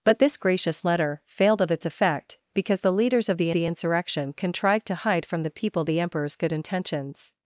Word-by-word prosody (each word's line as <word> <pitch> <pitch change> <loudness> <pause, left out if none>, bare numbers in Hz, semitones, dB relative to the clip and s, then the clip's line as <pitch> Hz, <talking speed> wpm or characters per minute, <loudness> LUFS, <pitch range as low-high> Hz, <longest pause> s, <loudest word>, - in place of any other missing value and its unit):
But 220 0 +5
this 280 +2 +4
gracious 185 -4 +1
letter 160 -5 0
failed 210 +1 +3
of 180 -2 +2
its 165 0 -1
effect, 165 -1 -1
because 195 0 0
the 190 -2 +3
leaders 230 +2 +2
of 190 - +1
the 170 -2 +1
the 170 -1 +1
insurrection 170 -3 -1
contrived 195 +5 0
to 190 - -1
hide 175 -4 0
from 170 -2 -4
the 160 - -3
people 185 -1 -3
the 160 +1 0
Emperor's 155 -4 -3
good 165 -1 -1
intentions. 155 -4 -4
175 Hz, 200 wpm, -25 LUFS, 160-195 Hz, -, But